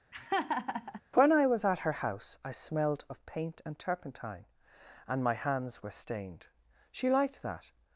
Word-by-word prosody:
When 275 +4 +9
I 300 -3 +7
was 235 -4 +3
at 190 -4 +3
her 155 -2 -1
house 100 +2 -3
I 135 - -7
smelled 150 +2 0
of 135 - -13
paint 160 0 -6
and 155 -1 -8
turpentine, 135 - -6 0.6
and 130 +2 -1
my 120 -1 +3
hands 130 -1 -2
were 105 - -8
stained. 100 -7 -4 0.4
She 255 +1 0
liked 275 +1 +3
that. - - -8
150 Hz, 150 wpm, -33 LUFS, 120-200 Hz, 0.6 s, When